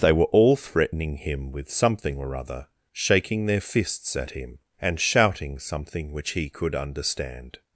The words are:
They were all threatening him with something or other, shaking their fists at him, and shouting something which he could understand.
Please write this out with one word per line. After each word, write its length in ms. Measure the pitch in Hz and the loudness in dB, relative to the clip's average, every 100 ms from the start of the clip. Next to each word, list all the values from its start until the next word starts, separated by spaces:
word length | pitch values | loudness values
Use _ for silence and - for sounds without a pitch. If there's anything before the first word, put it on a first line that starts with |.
They 100 | 82 | 6
were 140 | 80 | 6
all 300 | 87 104 117 | 6 8 8
threatening 600 | 139 - 82 - 80 78 71 | 6 0 0 0 0 -4 -4
him 340 | 80 69 67 | -6 -6 -6
with 180 | 69 71 | -8 -8
something 480 | - 117 107 80 69 | 2 2 2 -4 -4
or 180 | 67 | -6
other, 320 | 65 64 - - _ _ | -8 -8 -10 -12 _ _
shaking 540 | - - 98 - 107 | -8 4 4 4 -2
their 160 | 107 101 | 0 0
fists 540 | - 123 92 - - | 0 0 0 -6 -6
at 160 | 69 64 | -6 -6
him, 260 | 67 62 62 _ _ | -10 -12 -14 _ _
and 180 | 90 82 | -4 -2
shouting 600 | - 127 110 - 71 69 | 2 4 4 2 -8 -10
something 520 | - 76 73 85 76 | -8 -8 -6 -8 -6
which 200 | 73 - | -8 -6
he 180 | 90 73 | -4 -6
could 240 | - 80 | -4 -4
understand. 840 | 71 71 71 67 - 67 62 62 - _ | -2 -6 -6 -6 -4 -6 -8 -14 -18 _